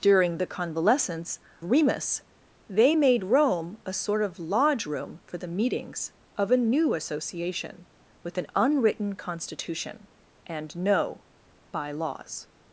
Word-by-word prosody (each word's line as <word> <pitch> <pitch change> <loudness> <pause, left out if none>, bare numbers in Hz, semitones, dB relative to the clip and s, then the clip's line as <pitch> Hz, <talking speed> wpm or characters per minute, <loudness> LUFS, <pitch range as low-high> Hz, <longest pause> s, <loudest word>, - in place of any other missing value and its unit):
During 185 -4 +5
the 185 - 0
convalescence 175 - 0 0.3
Remus 275 - +3 0.5
they 235 - +6
made 260 -9 +5
Rome 210 - +3
a 190 - -5
sort 210 +2 0
of 195 -3 -3
lodge 225 - +2
room 150 +3 -6
for - - -8
the 180 0 -8
meetings 205 +9 -2 0.2
of 200 +1 0
a 250 - +7
new 255 +6 +3
association 170 +3 -5 0.4
with 175 +1 -7
an 180 - -2
unwritten 225 -7 +3
constitution 175 +4 -6 0.4
and 155 -3 -7
no 190 +3 +1 0.5
by 145 0 -4
laws. 155 +2 -6
190 Hz, 125 wpm, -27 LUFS, 170-235 Hz, 0.5 s, a